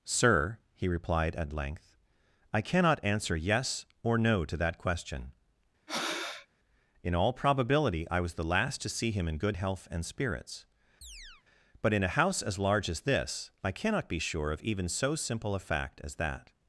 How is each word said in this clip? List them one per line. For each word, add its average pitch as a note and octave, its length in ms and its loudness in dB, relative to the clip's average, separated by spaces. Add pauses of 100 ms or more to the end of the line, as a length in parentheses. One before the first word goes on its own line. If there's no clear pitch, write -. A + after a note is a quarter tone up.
"Sir," G#2 560 4 (140)
he - 140 -2
replied E2+ 480 2
at D2+ 180 -4
length, D2 420 -6 (580)
"I G#2+ 80 2
cannot E3+ 420 4
answer G2+ 320 2
yes G#2 500 0 (180)
or A#2 140 4
no A2+ 280 4
to D#2+ 120 -6
that E2 200 0
question. C#2 560 -4 (1700)
In F2 100 0
all G2+ 200 4
probability C3 760 2
I F2 100 2
was F2 140 -2
the E2+ 100 -4
last F#2+ 380 0
to - 80 -6
see A2+ 220 -2
him F2+ 160 -2
in D#2+ 100 -2
good G2+ 200 -2
health F#2+ 360 -6
and E2+ 140 -4
spirits, - 600 -6 (1160)
but G#2+ 120 4
in G2 100 4
a F#2 40 2
house E3+ 340 2
as G2 180 -4
large G2 300 2
as E2 120 -4
this - 500 -2 (120)
I F#2+ 80 0
cannot G#3+ 380 -2
be E2+ 100 -2
sure D2+ 320 -2
of D#2 100 -4
even F#2 280 -2
so C#3+ 260 0
simple A2 400 -4
a F#2 40 -4
fact C#2+ 440 -4
as C#2 120 -10
that." - 360 -4 (160)